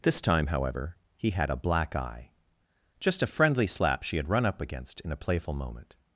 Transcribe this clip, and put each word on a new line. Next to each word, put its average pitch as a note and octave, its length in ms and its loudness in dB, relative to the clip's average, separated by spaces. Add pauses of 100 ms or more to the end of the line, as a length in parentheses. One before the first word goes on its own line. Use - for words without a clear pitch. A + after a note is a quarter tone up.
This D#3+ 160 4
time, D#2+ 280 4
however, C2+ 500 -2 (180)
he A2+ 140 0
had E2+ 220 0
a C#2 40 0
black E2 400 0
eye, A#1+ 360 -6 (680)
just - 220 0
a A#2+ 60 2
friendly C#3 400 4
slap D2 340 2
she - 160 -4
had C#2+ 120 -2
run A2+ 180 2
up F#2+ 120 -2
against C2 420 -8
in E2 100 -6
a D2 40 -2
playful E2 380 -2
moment. B1 420 -8 (200)